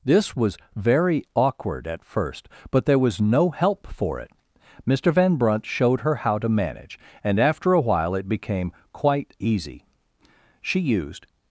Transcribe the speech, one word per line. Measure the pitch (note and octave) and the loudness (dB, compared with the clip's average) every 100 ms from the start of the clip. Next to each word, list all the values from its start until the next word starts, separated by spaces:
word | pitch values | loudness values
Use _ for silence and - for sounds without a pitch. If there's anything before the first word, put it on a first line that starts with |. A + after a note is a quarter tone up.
This | B2 F#3 - | 4 2 2
was | - A2 - _ | -2 -2 -2 _
very | - G2+ C3+ F3+ D#3+ - | -2 2 2 2 -2 -2
awkward | - C3 - G#2 C2+ C#2+ | 0 0 -2 -8 -8 -8
at | E2 | -10
first, | _ - D2+ - - - - | _ -4 -4 -8 -20 -20 -2
but | C3 | 0
there | C3 C#3 | 2 2
was | B2+ G#2 | 2 2
no | G#2+ B2 F3 | 2 2 0
help | - F#3+ G3+ - | 0 -2 -2 -10
for | - E2 B1 | -6 -6 -6
it. | A#1 _ _ _ _ - | -12 _ _ _ _ -8
Mister | - C3+ F3 | -2 0 2
Van | D#3+ F#3 | 2 2
Brunt | D#3+ A#2 G#2+ | 2 2 0
showed | - - B2 B2+ | -4 0 0 2
her | C#3+ | -2
how | C#3 A#2 G#2+ | -2 -2 -2
to | A2+ | 0
manage, | G#2+ E2+ A1 - - - - | 0 -2 -6 -18 -20 -20 -8
and | G#2+ G2+ | -2 2
after | C3+ D#3 F3+ | 2 2 2
a | F3+ | 2
while | A#2 F2 E2+ | 2 0 0
it | F#2+ F#2+ | -4 -4
became | A2 - F#2+ F2 - _ | -6 -2 -4 -4 -8 _
quite | - C#3+ C#3+ - _ | -2 0 0 -6 _
easy. | A#2 G#2 C#2+ B1 _ _ _ _ _ _ _ _ | -2 -2 -4 -14 _ _ _ _ _ _ _ _
She | - F#3 | -4 -2
used | D#3+ G#2 D2 E2 _ _ _ | 0 0 -2 -12 _ _ _